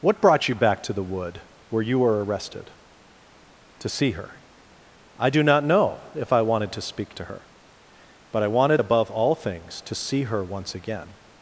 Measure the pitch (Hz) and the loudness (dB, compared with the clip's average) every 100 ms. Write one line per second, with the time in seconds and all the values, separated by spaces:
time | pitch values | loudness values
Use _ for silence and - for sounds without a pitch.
0 | 165 220 196 156 - 113 113 98 - 101 | 2 4 6 6 2 2 2 2 -4 -6
1 | 92 95 87 90 - - - 113 110 127 | -4 -6 -6 -10 -20 -20 -6 -4 0 2
2 | 123 107 101 101 - - - - - - | 4 2 0 -4 -6 -14 -16 -20 -20 -20
3 | - - - - - - - - - - | -20 -20 -20 -20 -20 -20 -20 -10 -8 -2
4 | 139 85 98 - - - - - - - | -2 -2 -12 -18 -20 -20 -20 -20 -20 -20
5 | - - 123 147 147 147 147 190 127 - | -20 -2 0 2 4 4 4 2 2 -2
6 | - 151 120 120 110 113 101 - - - | -12 -10 0 2 2 0 -2 -6 -10 -8
7 | 101 - 82 98 - - - - - - | -10 -12 -14 -14 -18 -20 -20 -20 -20 -20
8 | - - - 113 104 117 135 151 107 117 | -20 -20 -6 -2 0 2 4 2 4 2
9 | 110 110 120 160 - 85 82 - - 113 | 2 0 0 0 -4 -8 -12 -16 -10 -8
10 | - 139 127 107 92 98 95 95 98 104 | -4 -4 -2 -4 -4 -8 -10 -12 -10 -10
11 | 78 - - - | -12 -20 -20 -20